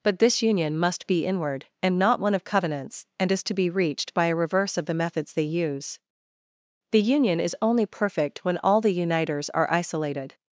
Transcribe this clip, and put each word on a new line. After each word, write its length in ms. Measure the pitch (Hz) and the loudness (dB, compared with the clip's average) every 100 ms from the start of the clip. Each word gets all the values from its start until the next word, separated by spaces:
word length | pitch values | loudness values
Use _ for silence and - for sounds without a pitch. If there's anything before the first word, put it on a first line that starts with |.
But 160 | 214 185 | -2 2
this 220 | 233 - | 2 4
union 360 | 220 202 156 156 | 2 2 0 0
must 280 | 175 175 | -2 -2
be 200 | - 180 | -2 0
inward, 420 | 170 190 151 135 - _ | 0 -2 -2 -6 -10 _
and 160 | 185 180 | 0 2
not 200 | 196 - | 2 2
one 140 | 202 | 0
of 100 | 196 | -2
covenants, 600 | - 202 175 143 135 - - - | 0 0 0 -4 -8 -14 -20 -4
and 120 | 185 | -2
is 120 | 190 | -2
to 100 | - | -2
be 160 | 190 180 | -2 0
reached 440 | 185 170 - - | 0 -2 -2 -4
by 120 | - | 0
a 100 | 170 | 0
reverse 420 | 165 165 185 196 - | 0 0 0 0 -4
of 100 | 156 | -2
the 60 | |
methods 400 | 165 165 165 147 | -2 -2 -4 -4
they 100 | - | -4
use. 560 | 151 170 160 139 - - _ _ _ _ _ _ _ _ _ | -2 -2 -2 -4 -10 -16 _ _ _ _ _ _ _ _ _
The 100 | 220 | 2
union 380 | 208 285 233 170 | 4 2 2 2
is 160 | 170 - | -2 0
only 240 | 220 233 | 0 2
perfect 580 | 208 - 202 - 147 - | 0 0 -2 0 -2 -2
when 140 | 180 175 | -4 0
all 240 | 190 214 | 2 4
the 100 | 214 | 2
uniters 580 | 180 170 165 160 143 147 | 0 0 0 0 -4 -4
are 200 | 160 160 | -2 0
isolated. 640 | 170 175 160 151 139 135 - _ | 0 0 -4 -4 -4 -8 -16 _